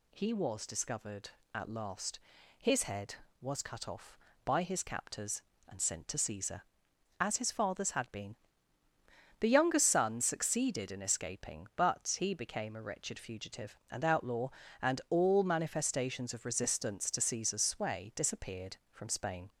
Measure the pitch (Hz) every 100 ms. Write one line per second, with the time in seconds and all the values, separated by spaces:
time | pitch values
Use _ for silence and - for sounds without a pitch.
0 | _ - 208 226 151 107 - - - 113
1 | 107 104 - - _ 110 98 113 104 92
2 | - - - - - _ - 254 - 101
3 | 101 - - _ 127 143 - 117 - 92
4 | - - - _ - 147 180 185 - -
5 | - - 104 - _ _ - 92 - 85
6 | 85 151 - 101 - 90 - _ _ _
7 | _ _ 196 - 247 - 196 190 196 139
8 | 120 104 101 - _ _ _ _ _ _
9 | _ - - _ 226 269 330 311 - 165
10 | 110 117 - - - 233 262 135 95 95
11 | 98 - 80 95 - 78 87 - 180 -
12 | - - 190 180 117 117 107 110 107 -
13 | - 113 - 110 - - 107 - _ 120
14 | 160 160 123 120 131 - - - 127 131
15 | - 170 185 196 185 165 160 160 147 139
16 | 127 - 123 120 123 113 120 - 120 98
17 | - - - 117 107 104 - - 196 92
18 | 101 - 156 - - 92 92 - _ -
19 | 113 - 101 90 95 _